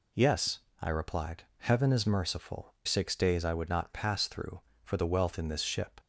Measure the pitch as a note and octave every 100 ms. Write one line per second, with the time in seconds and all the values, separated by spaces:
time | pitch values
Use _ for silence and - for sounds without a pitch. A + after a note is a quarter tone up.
0 | _ - C3+ A#2 - - _ _ E2+ D#2+
1 | - E2+ D#2+ E2+ - _ - A#2+ C3+ B2+
2 | G#2+ G2+ F2 - - - - _ - G#2
3 | F#2 - F#2 F2 E2 E2 E2 E2+ - -
4 | G#2+ G2+ - - - - _ _ - F#2+
5 | F2 F#2 F2+ - D#2+ D2+ - - F2+ -